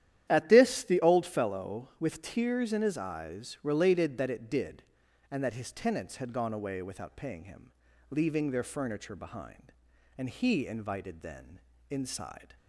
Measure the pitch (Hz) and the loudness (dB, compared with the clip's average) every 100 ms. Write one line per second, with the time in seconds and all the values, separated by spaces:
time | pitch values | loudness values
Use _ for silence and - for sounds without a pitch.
0 | _ _ - 160 - 226 262 - - 180 | _ _ 2 2 10 10 10 2 0 4
1 | 165 180 - - 113 95 95 104 135 _ | 6 6 2 0 0 -2 -6 -8 -10 _
2 | 160 - - - 240 247 233 214 214 160 | -4 -4 -6 -2 0 0 -2 0 0 -2
3 | 95 80 80 90 120 - 147 147 185 175 | -8 -8 -10 -10 -12 -8 -2 4 6 6
4 | 160 123 131 117 113 139 82 - _ _ | 2 0 -2 -2 -2 -2 -2 -10 _ _
5 | _ _ _ 139 131 113 120 - 233 185 | _ _ _ -4 -2 -4 -12 -4 -2 -2
6 | 90 - 123 120 113 107 101 95 92 95 | -6 -10 -6 -4 -4 -4 -4 -4 -6 -10
7 | 90 - 143 85 90 - 123 _ _ _ | -14 -10 -12 -10 -14 -18 -20 _ _ _
8 | _ 139 160 151 147 127 120 147 127 104 | _ -2 0 0 0 -2 -4 -4 -4 -6
9 | - 98 82 110 62 50 - _ _ _ | -10 -12 -12 -12 -12 -16 -20 _ _ _
10 | _ - 131 - 254 185 95 110 107 98 | _ -10 -10 -2 0 0 -2 -6 -6 -6
11 | 92 82 82 67 62 90 _ _ _ 139 | -8 -12 -14 -14 -18 -20 _ _ _ -6
12 | 127 - 80 - - - | -6 -8 -10 -14 -20 -20